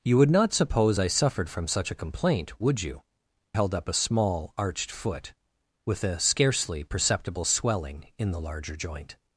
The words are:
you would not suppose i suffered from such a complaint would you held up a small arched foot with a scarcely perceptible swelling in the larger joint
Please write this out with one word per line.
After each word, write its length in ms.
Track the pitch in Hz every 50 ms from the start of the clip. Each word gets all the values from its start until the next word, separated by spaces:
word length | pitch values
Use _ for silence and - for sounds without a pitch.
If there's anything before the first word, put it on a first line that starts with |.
| _
you 140 | 120 120
would 140 | 127 143 143
not 200 | 165 196 226 214
suppose 480 | - - 160 - - 113 110 110 104
i 100 | 98 95
suffered 420 | 90 - - 147 135 - - 90 78
from 180 | - - 85
such 240 | 80 - 98 92 -
a 40 | 85
complaint 600 | - 87 80 - - - 180 156 92 78 - - _
would 220 | 107 135 143 110
you 200 | 95 73 - - _ _ _ _ _ _ _ _ _ _ -
held 200 | 110 104 95 92
up 140 | 87 -
a 60 | - -
small 600 | - - - 113 113 107 98 90 82 78 - _
arched 340 | - 101 95 87 - - -
foot 420 | - - - 113 85 - - - - _ _ _ _ _ _ _ _ _ _
with 180 | 117 101 - -
a 160 | 95 87 85
scarcely 640 | - - - - 139 135 127 - - - 87 76 73
perceptible 640 | _ - 95 - - 110 - - 101 87 87 82
swelling 640 | - - - - 120 110 92 78 69 71 73 - - _ -
in 140 | 113 101 87
the 80 | 85
larger 340 | 80 78 78 78 73 - 80
joint 400 | 78 - 87 76 - 76 - - _ _ _ _